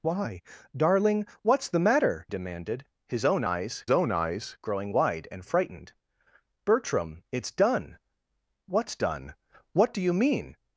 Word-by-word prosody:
"Why, 160 - -2 0.3
darling, 200 +7 +3 0.2
what's 260 +5 +4
the 170 +1 +1
matter?" 270 +8 +4
demanded, 90 -2 -7 0.2
his - - -4
own - - +3
eyes 90 0 -3
own - - +4
eyes 85 0 -2
growing 100 0 -4
wide 80 - +1
and 95 0 -12
frightened. 180 - -1 0.7
"Bertram, 90 - +1
it's - - -3
done!" - - +1 0.7
"What's - - -1
done? 70 -2 -4 0.4
What 220 +7 +4
do 200 - -3
you 180 -1 +2
mean?" 250 +10 +1
165 Hz, 135 wpm, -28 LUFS, -, 0.7 s, what's